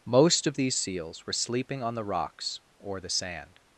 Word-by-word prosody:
Most 150 +9 +7
of 155 - 0
these 130 -2 +2
seals 85 -4 -5
were - - -6
sleeping 130 +2 -1
on 115 0 -2
the 115 -1 -5
rocks 100 -3 -4 0.2
or 95 -1 -8
the 90 - -13
sand. - - -3
115 Hz, 190 wpm, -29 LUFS, 95-130 Hz, 0.2 s, Most